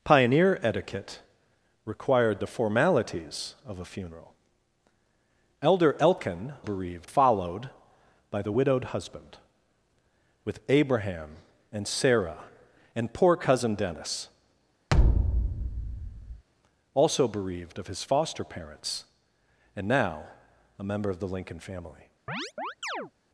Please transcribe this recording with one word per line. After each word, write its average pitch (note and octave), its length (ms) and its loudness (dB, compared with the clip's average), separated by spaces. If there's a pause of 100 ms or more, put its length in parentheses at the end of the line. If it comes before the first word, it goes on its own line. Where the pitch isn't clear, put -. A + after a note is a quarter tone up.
Pioneer D3+ 600 6
etiquette G2+ 560 -4 (680)
required A2+ 540 2
the G2 80 -4
formalities A2 1040 0 (100)
of F#2+ 160 -12
a F2 60 -10
funeral. E2 480 -14 (1300)
Elder E3 380 4
Elkin C#3 600 0
bereaved F2+ 500 -6
followed A2 640 2 (600)
by G#2 100 -2
the G#2 120 -4
widowed B2+ 360 2
husband, - 520 -10 (1040)
with G#2 240 -6
Abraham G#2+ 600 0 (420)
and G#2 160 -6
Sarah G#2 500 0 (560)
and A#2 200 -4
poor F3 220 6
Cousin B2 380 2
Dennis, F#2 540 -6 (2750)
also C#3+ 340 4
bereaved F#2 500 -6
of G2 80 -10
his G2 160 -8
foster C#3+ 420 -2
parents, - 600 -10 (720)
and G2 100 -6
now G2 380 0 (560)
a G2+ 40 -8
member G#2 260 -2
of F2+ 100 -6
the G2 80 -4
Lincoln F#2 320 -8
family. E2+ 500 -14 (1200)